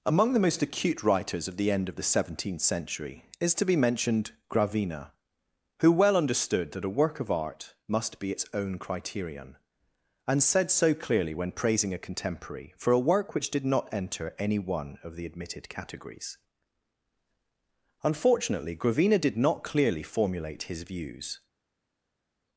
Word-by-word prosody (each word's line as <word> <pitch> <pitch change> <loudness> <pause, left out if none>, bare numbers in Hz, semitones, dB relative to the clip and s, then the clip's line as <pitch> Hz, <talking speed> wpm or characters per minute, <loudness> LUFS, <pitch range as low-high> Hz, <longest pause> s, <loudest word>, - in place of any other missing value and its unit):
Among 215 +10 +4
the 235 - +5
most 170 -5 +2
acute - - -1
writers 85 0 +1
of 95 -1 -10
the 105 0 +1
end 95 -2 0
of 90 - -8
the - - -8
seventeenth - - 0
century - - -1
is 170 0 +4
to 205 - 0
be 185 -1 +3
mentioned 120 -5 +1 0.2
Gravina, 100 -9 -1 0.7
who 165 - +8
well 195 +3 +5
understood 120 - +1
that - - -7
a 95 - -4
work 155 +1 +2
of 130 - -5
art 80 -1 -4
must 110 +1 -2
be 95 0 -5
its - - -3
own 100 -3 -4
criterion, 85 -8 -8 0.7
and 135 +2 +3
said 185 +6 +5
so 165 -4 +5
clearly 85 - -1
when 90 +1 -4
praising 110 -4 +1
a 90 - -6
contemporary - - -8
for 120 - +1
a 125 +1 +4
work 200 +6 +2
which - - -1
did 145 -2 -1
not 135 -3 0
enter 95 -5 -5
any 105 +1 0
one 90 -8 -5
of 85 -1 -12
the 85 0 -8
admitted 85 +1 -10
categories. - - -11 1.6
Unfortunately 155 - +1
Gravina 160 - +3
did 140 -9 0
not 130 +6 +2
clearly 140 - +1
formulate 90 -5 -3
his 85 -3 -8
views. 85 -8 -8
110 Hz, 155 wpm, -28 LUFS, -, 1.6 s, who